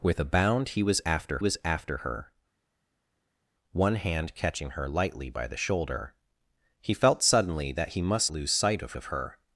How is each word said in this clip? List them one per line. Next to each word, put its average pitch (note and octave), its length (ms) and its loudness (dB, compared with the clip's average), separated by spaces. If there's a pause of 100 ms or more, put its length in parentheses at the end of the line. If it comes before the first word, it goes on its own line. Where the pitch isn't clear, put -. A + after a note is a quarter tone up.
With F2 160 2
a D#2+ 60 0
bound G#2+ 440 2
he - 120 0
was G2+ 240 2
after D#2+ 360 -2
was G2 260 0
after D#2 360 -2
her, - 340 -8 (1400)
one G2 240 4
hand E2 380 -2
catching D#2 360 -4
her C#2 160 -6
lightly C#2+ 440 -2
by A#1+ 180 -6
the G#1+ 80 -10
shoulder. E2 580 -4 (680)
He - 120 -4
felt C3 300 4
suddenly E2 500 2
that D#2 180 -2
he F#2 120 -2
must G#2 280 2
lose D2+ 220 -4
sight G#2 300 0
of - 140 -10
of - 120 -10
her. C2 320 -6 (180)